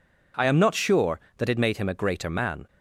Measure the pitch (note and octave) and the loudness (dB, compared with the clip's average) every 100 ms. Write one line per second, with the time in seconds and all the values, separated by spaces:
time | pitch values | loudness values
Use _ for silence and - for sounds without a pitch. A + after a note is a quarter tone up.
0 | _ _ _ - C3 D3 G#3+ - - F#3 | _ _ _ -2 2 4 2 2 2 2
1 | F2+ D#2 _ _ A#2+ A#2+ A#2 G#2 G2 F#2 | 2 -2 _ _ -2 0 0 0 -4 -2
2 | G2+ F2+ F2 F2+ A#2 D2 B1+ _ | -2 -2 -4 -4 -4 -8 -14 _